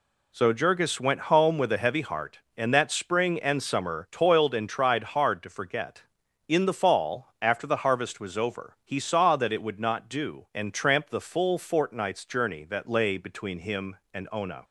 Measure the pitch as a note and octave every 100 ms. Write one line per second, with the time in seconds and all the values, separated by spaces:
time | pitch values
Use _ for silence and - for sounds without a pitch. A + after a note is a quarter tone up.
0 | _ _ _ - A#2 A2+ E3 F3+ E3 -
1 | B2+ C3+ - D#3 D#3+ D#3 B2 G#2 A#2+ D3
2 | D3 D#2 D2 - _ - A#2 C#3 D3+ -
3 | - F3 F3+ E3+ C#3 C#3+ - A2 F2+ D#2+
4 | E2+ - F3 E3 D3 A#2+ G#2+ - C3 A#2
5 | G#2+ D3 C3+ F#2+ F#2+ - F#2 A#2 F2 -
6 | _ _ _ _ - E3 F#3+ - F#3 A#2+
7 | D#2 A#2+ - _ A2 A#2+ D3 C#3+ C3+ B2+
8 | A#2+ - G2+ F#2 A#2+ - - _ _ C3+
9 | - E3 F3+ D3 A2+ G#2+ A2 G2 A2+ A2+
10 | A#2 C#3 C3 C#2 - - G#2 - D3 C#3+
11 | D3+ G#2+ - E3 F#3 F3 - E3 C#3+ A#2+
12 | G2 F#2 - B2+ A#2+ D#2 D#2 G2+ - A2+
13 | G#2+ F#2+ F#2 - G2+ F2 F#2+ G2 F#2+ F#2+
14 | _ G2 F#2+ G#2+ F#2+ C#2 -